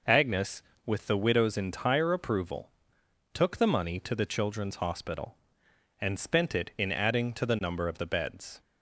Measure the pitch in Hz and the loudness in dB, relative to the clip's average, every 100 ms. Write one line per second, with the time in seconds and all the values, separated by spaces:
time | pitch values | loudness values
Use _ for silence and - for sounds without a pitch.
0 | - 123 139 95 101 - _ _ - 104 | 6 4 6 0 0 -6 _ _ -2 -2
1 | - 104 110 117 110 101 95 - 123 139 | 0 2 4 4 4 0 -4 -2 0 2
2 | 165 180 - 104 85 69 - _ _ _ | 2 -2 0 -2 -2 -8 -10 _ _ _
3 | _ _ _ - 180 - 226 127 85 90 | _ _ _ 0 0 2 2 2 0 -4
4 | - 110 101 - 104 107 98 - 90 - | -4 -2 -2 0 -2 -2 -6 -4 -4 -4
5 | - 85 - _ _ _ _ _ _ _ | -6 -8 -8 _ _ _ _ _ _ _
6 | 101 98 - 165 170 90 85 - 98 78 | -4 -4 0 2 2 -2 -4 -4 -2 2
7 | 107 120 120 113 120 113 90 87 85 - | 2 2 -2 -2 0 0 0 0 -2 -2
8 | 85 90 76 - - - _ _ | -2 -2 -2 -6 -18 -18 _ _